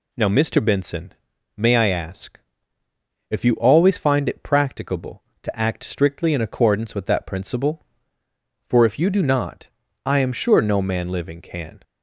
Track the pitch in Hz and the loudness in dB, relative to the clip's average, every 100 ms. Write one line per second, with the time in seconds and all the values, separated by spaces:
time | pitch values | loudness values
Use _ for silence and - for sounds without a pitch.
0 | _ - 104 107 160 - 107 98 - 82 | _ -2 2 2 2 0 2 0 -2 -10
1 | 90 _ _ _ _ - 113 120 110 90 | -10 _ _ _ _ -2 0 2 2 -2
2 | 82 95 - _ _ _ _ _ _ _ | -6 -12 -18 _ _ _ _ _ _ _
3 | _ _ _ 110 120 - 120 156 185 - | _ _ _ 0 0 2 4 6 4 2
4 | 147 143 135 - - 143 139 - 98 87 | 0 0 -2 -6 0 0 0 -6 -8 -6
5 | - - _ _ - 117 113 - - - | -8 -16 _ _ -12 -4 -4 -4 -14 0
6 | 143 - 165 139 113 - 113 104 113 104 | 0 0 -2 -2 -4 2 2 2 -2 -8
7 | 92 90 - 95 - 123 139 160 _ _ | -2 -2 -2 -8 -6 -4 -4 -6 _ _
8 | _ _ _ _ _ _ _ 120 113 - | _ _ _ _ _ _ _ 4 4 2
9 | 180 196 143 131 87 - - _ _ _ | -2 0 0 0 -2 -10 -20 _ _ _
10 | 135 143 131 127 - 196 107 101 95 92 | -2 0 0 -2 2 2 4 0 0 -2
11 | 87 92 82 85 - 87 76 - _ _ | -2 -4 -6 -14 -12 -10 -10 -16 _ _